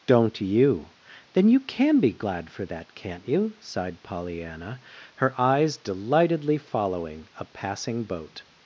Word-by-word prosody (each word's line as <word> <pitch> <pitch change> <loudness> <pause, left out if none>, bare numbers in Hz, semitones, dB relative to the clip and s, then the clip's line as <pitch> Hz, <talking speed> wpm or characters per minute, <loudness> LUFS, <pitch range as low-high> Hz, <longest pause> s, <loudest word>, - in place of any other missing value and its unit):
"Don't 115 -3 +4
you? 105 - +3 0.4
Then 185 +3 +6
you 250 +4 +8
can 270 +2 +3
be - - +4
glad 90 -6 -6
for - - -8
that, - - -12
can't 90 -1 -11
you?" 215 +3 +1
sighed 90 - -7
Pollyanna, 85 +4 -9 0.4
her 130 -1 0
eyes 140 +4 +3
delightedly 150 - +1
following 90 - -5
a - - -10
passing 115 -1 -6
boat. 85 -6 -9
115 Hz, 140 wpm, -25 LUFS, -, 0.4 s, you